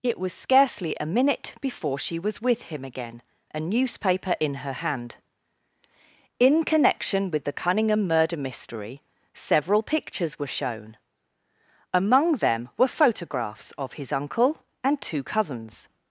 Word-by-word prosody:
It 240 -2 0
was 185 -1 -3
scarcely 260 - +3
a 150 - -3
minute 250 - +1
before 155 - -3
she 165 - -2
was 210 +6 -4
with 240 -1 +1
him 145 -3 -6
again, 120 -3 -9 0.3
a 155 - -3
newspaper 190 -1 0
in 140 -2 -2
her 135 - -3
hand. 130 -5 -4 1.2
In 285 +6 +6
connection 200 -11 +2
with 150 -3 -2
the 145 - -3
Cunningham 215 +2 +1
murder 160 0 +3
mystery 130 -2 -8 0.3
several 195 +8 +2
pictures 180 - -3
were 145 -3 -3
shown. 110 -3 -6 1.0
Among 260 - +4
them 120 - 0
were 255 - +6
photographs 170 - 0
of 135 -3 -6
his 140 -5 -9
uncle 230 - +1 0.3
and 280 +2 +2
two 150 - -3
cousins. 130 - -4
170 Hz, 140 wpm, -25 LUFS, -, 1.2 s, In